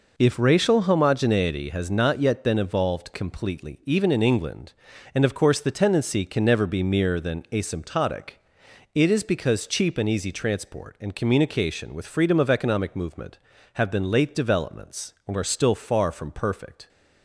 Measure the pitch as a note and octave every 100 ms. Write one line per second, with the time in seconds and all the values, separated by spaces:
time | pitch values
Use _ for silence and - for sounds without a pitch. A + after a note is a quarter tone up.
0 | _ _ B2 - B2 E3+ - A3+ F#3 E3+
1 | C#3+ C3+ B2+ G#2 F2 D2 C#2+ F2 F2 G2+
2 | B2 C#3+ C#3 A#2+ B2 A2 F#2+ G2+ F#2 F2
3 | - - F#2 - G2+ E2+ D2+ C2+ - E3+
4 | F#3+ B2 A2+ A#2+ D#2 G#1 C2 _ - -
5 | - C3+ C3+ - D3+ C#3+ C#3 - G3+ F3
6 | - G#2 F#2 - A2 A#2 G2 F#2+ F#2 G2
7 | F#2+ F2 E2+ E2 - A2 G2 E2+ - E3
8 | C3 G#1+ - - _ _ - - _ D3
9 | D#3+ G#3+ - F3 C3 A2 - - F#3 -
10 | G#2+ A2 F#2+ - A2+ G2+ - - - -
11 | G#2 - A#2 C3 D#3 - E2+ - A#1 D2
12 | - - E3+ E3+ C3 B2 B2 G#2 F#2+ G2
13 | E2+ - A1+ - _ _ _ - G#2+ G2+
14 | F#2+ A2+ D3 - A#2+ F#2+ D2 G#1 G1+ -
15 | - _ - G2 F2+ - C3 G2+ - A2+
16 | F#2 - D2+ - G#2+ F#2+ - - - _
17 | _ _